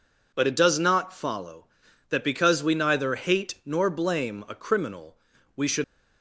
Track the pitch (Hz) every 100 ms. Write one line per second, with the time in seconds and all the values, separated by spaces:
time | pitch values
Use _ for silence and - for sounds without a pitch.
0 | _ _ _ - 131 131 175 151 175 185
1 | 170 - 143 107 85 82 _ _ _ _
2 | _ 151 147 135 175 160 151 156 151 147
3 | 135 127 - 190 196 - 147 156 190 156
4 | 165 165 120 104 104 110 - 214 135 92
5 | 78 _ _ _ _ - 143 - 143 _
6 | _ _